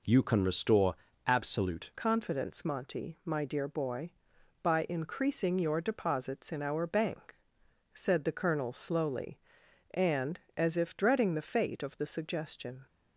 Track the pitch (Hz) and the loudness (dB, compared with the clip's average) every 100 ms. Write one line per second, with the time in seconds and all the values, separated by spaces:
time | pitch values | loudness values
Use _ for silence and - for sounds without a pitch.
0 | - 123 - 107 92 - - 107 95 - | 6 4 6 4 4 2 4 6 4 0
1 | _ _ - 127 - - 92 82 - - | _ _ 0 2 2 -2 -2 -2 -10 -4
2 | 226 226 220 139 - - 165 139 135 - | 0 0 -2 -4 -4 -6 -6 -6 -6 -8
3 | - 160 - 156 143 147 139 156 131 123 | -8 -10 -4 -2 -2 -2 -4 -4 -4 -4
4 | 170 _ _ _ - _ 175 160 - 170 | -8 _ _ _ -20 _ 0 2 0 -4
5 | 156 - 269 - 180 185 160 156 165 214 | -4 -2 -2 0 0 2 2 0 -2 -4
6 | 175 135 127 135 - 151 143 156 170 202 | -2 -2 -4 -10 -8 -4 -2 -2 0 2
7 | 220 - - _ _ _ _ _ _ - | 0 -2 -16 _ _ _ _ _ _ -6
8 | - 170 143 - 180 151 123 - - 165 | 0 2 2 0 0 2 -2 -6 -2 0
9 | 156 127 - - _ _ _ _ _ - | 0 -2 -6 -12 _ _ _ _ _ 0
10 | 185 143 131 180 _ - 165 170 170 - | 2 2 0 -6 _ 0 0 2 -2 2
11 | 208 262 202 156 - 233 185 - 139 - | 2 4 2 0 -2 0 0 -2 -6 -4
12 | 147 - 156 165 156 - 123 131 135 _ | -4 -4 -4 -4 -6 -10 -10 -12 -18 _
13 | _ | _